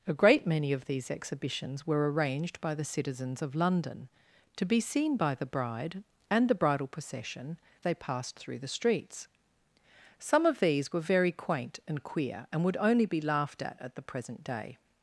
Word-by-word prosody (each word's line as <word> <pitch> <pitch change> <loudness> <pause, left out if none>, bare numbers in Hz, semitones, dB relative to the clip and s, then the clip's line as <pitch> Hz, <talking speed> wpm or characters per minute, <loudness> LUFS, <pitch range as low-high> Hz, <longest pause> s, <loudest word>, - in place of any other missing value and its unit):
A 165 - +1
great 210 - +8
many 150 -4 +2
of 130 -2 -4
these 135 -3 -4
exhibitions 140 -1 -6
were 150 -2 +2
arranged 155 +2 -1
by 160 -2 -2
the 155 0 -4
citizens 130 -1 -4
of 145 -4 -5
London, 170 -5 0 0.5
to 200 - 0
be 230 +5 +4
seen 290 +6 +1
by 150 - +1
the - - -5
bride 135 - -5 0.3
and 230 +5 +5
the 250 - +6
bridal 145 -6 +2
procession 140 +2 -9 0.2
they 175 -3 0
passed 125 -5 -6
through - - -9
the 135 +2 -10
streets. 235 - -1 0.9
Some 300 +2 +4
of 325 -6 +4
these 145 -7 +3
were 175 - 0
very 180 +1 +4
quaint 125 -5 -4
and 150 -4 -5
queer, 145 -7 -4
and 160 +2 +1
would 185 - +2
only 225 +2 +5
be 165 -5 -2
laughed 145 -1 0
at - - -8
at - - -11
the - - -11
present - - -9
day. - - -7
155 Hz, 185 wpm, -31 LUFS, 140-185 Hz, 0.9 s, great